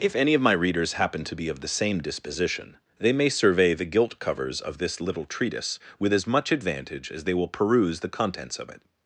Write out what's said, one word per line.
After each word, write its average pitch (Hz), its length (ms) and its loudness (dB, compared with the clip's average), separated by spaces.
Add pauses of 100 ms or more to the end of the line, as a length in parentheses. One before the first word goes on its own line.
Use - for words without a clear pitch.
If 190 140 0
any 139 180 4
of 143 80 4
my 120 120 6
readers 85 400 2
happen 85 320 -2
to - 100 -8
be 82 120 -6
of 73 120 -6
the 69 80 -8
same 98 340 -2
disposition, 76 760 -6 (200)
they 113 160 4
may 143 160 2
survey 92 460 4
the 90 100 -4
gilt 110 320 2
covers 67 420 -4
of 76 200 -10
this 87 200 -4
little 80 260 -4
treatise - 520 -6 (220)
with 101 120 2
as 101 140 4
much 131 260 2
advantage 73 600 -4
as 78 140 -12
they 90 100 0
will 87 120 0
peruse 104 520 2
the 90 100 -6
contents 90 480 -4
of - 120 -12
it. - 120 -20 (240)